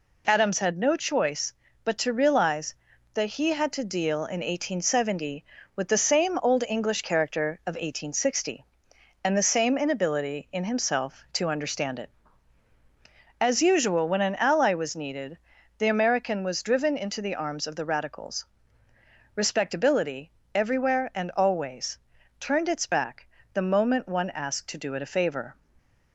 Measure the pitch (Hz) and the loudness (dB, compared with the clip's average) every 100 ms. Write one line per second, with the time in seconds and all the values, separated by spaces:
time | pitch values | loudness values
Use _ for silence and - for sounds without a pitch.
0 | _ _ - 214 214 190 190 170 247 320 | _ _ 2 4 4 2 0 2 2 2
1 | - 285 156 151 - _ _ _ - 220 | 0 0 0 -2 -8 _ _ _ -4 -2
2 | 247 233 285 277 165 151 156 - _ _ | -2 2 4 4 4 0 -6 -14 _ _
3 | _ - 214 - 311 302 302 285 214 185 | _ -4 -2 0 0 0 -2 -2 -4 -2
4 | 160 151 156 180 131 175 - 185 - 247 | 0 0 -2 -4 -4 -4 -4 -4 2 2
5 | 220 185 147 143 _ - - - 185 214 | 2 -2 -4 -8 _ -20 -14 -8 0 2
6 | - 294 359 349 247 254 240 220 220 214 | 4 4 4 2 2 2 2 -2 0 -2
7 | - 165 156 160 151 165 - 165 165 - | 0 0 2 0 -2 -2 -8 -6 -6 -6
8 | 151 - 277 - - - - _ _ _ | -6 -2 -2 -2 -6 -10 -18 _ _ _
9 | _ _ 190 196 196 240 233 269 294 269 | _ _ 0 2 2 2 2 2 0 2
10 | 170 147 143 147 - 180 185 233 - 139 | 0 0 -2 -6 -6 -6 -4 -2 0 0
11 | 135 - - - 175 151 147 - 139 127 | -2 -8 -12 -4 -2 -2 -4 -4 -4 -4
12 | 110 _ _ _ _ _ _ _ _ _ | -12 _ _ _ _ _ _ _ _ _
13 | _ _ _ _ 240 240 339 370 226 170 | _ _ _ _ 0 4 4 4 4 2
14 | 160 190 196 190 254 311 247 170 160 165 | 2 2 0 2 2 4 4 2 -4 -6
15 | 143 135 135 170 _ - _ _ 220 214 | -8 -8 -10 -14 _ -20 _ _ 0 4
16 | 220 240 - 208 185 175 - 254 302 277 | 2 2 -2 -4 -2 -4 0 2 2 -2
17 | 202 214 202 - 151 147 156 160 156 151 | -4 -6 -4 -4 -4 -6 -8 -6 -2 -2
18 | 151 - - - - _ _ _ _ _ | -2 -10 -10 -10 -12 _ _ _ _ _
19 | _ - _ - 208 220 190 175 247 277 | _ -20 _ -2 0 0 0 2 4 4
20 | 147 135 156 _ _ 196 214 262 262 262 | 0 -6 -14 _ _ -2 0 0 2 0
21 | 262 196 180 - 196 180 139 127 - - | -2 -4 -4 2 2 2 -4 -6 -10 -10
22 | _ - _ _ - 285 339 330 - 156 | _ -20 _ _ -2 0 0 -2 0 0
23 | 120 - - _ _ 202 185 196 226 254 | -2 -8 -20 _ _ -4 2 2 4 0
24 | - 180 185 156 139 - - 156 143 135 | 0 -2 -2 -4 -6 -6 -10 -10 -6 -6
25 | 139 185 175 139 120 - _ _ _ _ | -2 0 0 -2 -8 -14 _ _ _ _
26 | _ | _